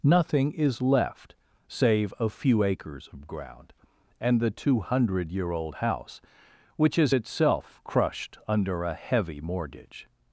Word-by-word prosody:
Nothing 150 -2 +4
is 140 -5 0
left 130 -1 +1 0.3
save 105 -4 +2
a 115 - +1
few 110 0 +2
acres 85 -8 -4
of 70 +2 -17
ground, - - -12 0.5
and 120 0 +3
the 115 -1 +1
two 125 +3 +1
hundred 95 -6 0
year 90 -2 -3
old 80 -3 -5
house, - - -4 0.5
which 155 0 +3
is 145 -4 +4
itself 130 -5 0
crushed - - -1
under 95 -5 0
a 85 -2 -3
heavy 85 - -2
mortgage. 80 -3 -8
110 Hz, 140 wpm, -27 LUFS, 85-130 Hz, 0.5 s, Nothing